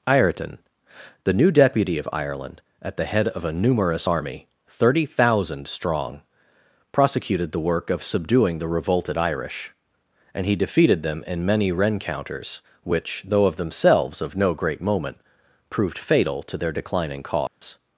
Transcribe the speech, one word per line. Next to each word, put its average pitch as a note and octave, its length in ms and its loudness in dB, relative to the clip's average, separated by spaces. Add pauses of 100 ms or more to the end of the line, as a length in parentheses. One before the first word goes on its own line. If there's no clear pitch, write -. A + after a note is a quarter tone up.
Ireton, F#2 500 0 (680)
the F#2+ 80 2
new C#3+ 180 4
deputy A2+ 480 4
of C#2+ 120 -6
Ireland, C#2+ 500 -6 (200)
at - 160 -8
the D#2+ 80 -2
head G#2+ 240 0
of E2 160 -6
a E2 80 -2
numerous F#2 560 0
army, D2 400 -4 (220)
thirty C#3 360 2
thousand F#2+ 640 2
strong, D2 540 -4 (720)
prosecuted G2 580 0
the F2+ 80 -4
work E2+ 300 -2
of F2 120 -2
subduing F#2 580 2
the D#2+ 100 -4
revolted E2+ 480 0
Irish; D#2 560 -4 (600)
and F#2+ 140 -2
he G2+ 80 2
defeated F#2 480 4
them D#2 240 -6
in F2 180 -4
many G2+ 280 2
rencounters, E2+ 880 -4 (240)
which, - 420 -4
though G2+ 180 4
of F2+ 120 2
themselves E2 640 2
of D2 160 -4
no F#2+ 180 2
great D2+ 260 -4
moment, F#2 360 -2 (520)
proved F#2+ 300 -2
fatal D#2 440 0
to - 140 -10
their E2 140 -2
declining D#2 520 -4
cause. - 520 -6 (240)